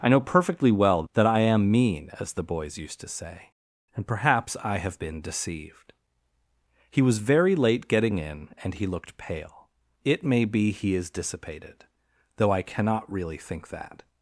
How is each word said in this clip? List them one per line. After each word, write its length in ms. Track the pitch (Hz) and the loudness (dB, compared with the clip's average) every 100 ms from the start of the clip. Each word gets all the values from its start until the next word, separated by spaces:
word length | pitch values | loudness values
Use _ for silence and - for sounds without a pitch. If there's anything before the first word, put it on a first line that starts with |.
I 80 | 123 | 6
know 100 | 135 | 4
perfectly 520 | 135 180 175 170 131 | 4 2 2 2 4
well 360 | 104 101 87 82 | 6 4 4 0
that 140 | - 110 | 2 4
I 140 | 110 | 4
am 280 | 113 110 101 | 4 4 4
'mean,' 400 | 113 123 78 - - | 4 2 0 -8 -10
as 140 | 101 | -8
the 100 | - | -6
boys 340 | 82 82 76 78 | -4 -6 -6 -10
used 220 | 78 - | -14 -14
to 60 | - | -12
say, 440 | - 82 85 - _ _ _ _ | -12 -12 -16 -20 _ _ _ _
and 120 | - 101 | -10 -4
perhaps 500 | 107 135 120 - - | 0 2 2 0 -8
I 160 | 107 101 | -4 -2
have 200 | 98 - | -4 -6
been 240 | 82 80 | -8 -8
deceived. 720 | 80 - - 82 78 - - _ _ _ _ _ _ _ _ _ _ | -8 -8 -8 -10 -12 -20 -20 _ _ _ _ _ _ _ _ _ _
He 120 | - | 2
was 180 | 127 107 | 2 2
very 360 | 104 147 185 | 2 2 4
late 320 | 180 117 120 - | 2 2 2 0
getting 300 | 110 113 98 | 0 2 -2
in 320 | 76 76 76 - | -6 -10 -16 -8
and 120 | - | -8
he 100 | 85 98 | -4 -4
looked 320 | 90 - - | -6 -10 -18
pale. 520 | - 80 78 - _ _ _ _ | -8 -8 -8 -20 _ _ _ _
It 200 | 139 156 | -2 -2
may 220 | 147 120 | 0 0
be 260 | 110 107 104 | 2 2 0
he 220 | 98 101 | 0 -2
is 160 | 92 85 | -2 -4
dissipated, 760 | - 85 - - 76 - - - _ _ _ _ - | -8 -8 -10 -14 -14 -18 -20 -20 _ _ _ _ 0
though 160 | 104 | 2
I 100 | 95 | 2
cannot 500 | 92 - 104 110 - | -2 -2 0 -2 -4
really 260 | 98 82 80 | -8 -6 -10
think 320 | - 82 - | -10 -12 -12
that." 340 | 82 82 - _ _ | -14 -14 -18 _ _